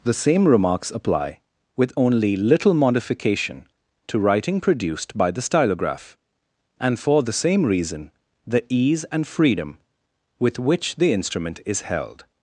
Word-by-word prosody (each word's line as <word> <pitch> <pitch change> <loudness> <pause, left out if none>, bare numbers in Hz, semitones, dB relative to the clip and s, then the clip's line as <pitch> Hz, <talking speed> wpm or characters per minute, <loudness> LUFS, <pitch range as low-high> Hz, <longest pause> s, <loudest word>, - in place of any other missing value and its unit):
The 120 - +1
same 165 +10 +3
remarks 90 - +3
apply - - -3 0.4
with 130 0 +1
only 115 -6 +2
little 155 - +4
modification 125 -7 0 0.4
to 115 - -2
writing 105 - +1
produced 95 - -2
by - - +2
the - - -6
stylograph, - - -1 0.6
and 125 -3 -1
for 145 +3 +3
the 115 -2 -5
same 170 - +2
reason 80 -6 -2 0.4
the 120 +1 0
ease 140 +6 +1
and 155 -2 -2
freedom 95 - 0 0.6
with 120 -1 0
which 150 +8 0
the 175 +2 +2
instrument 85 -3 -4
is 105 -2 -2
held. - - -7
125 Hz, 140 wpm, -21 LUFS, 100-150 Hz, 0.6 s, little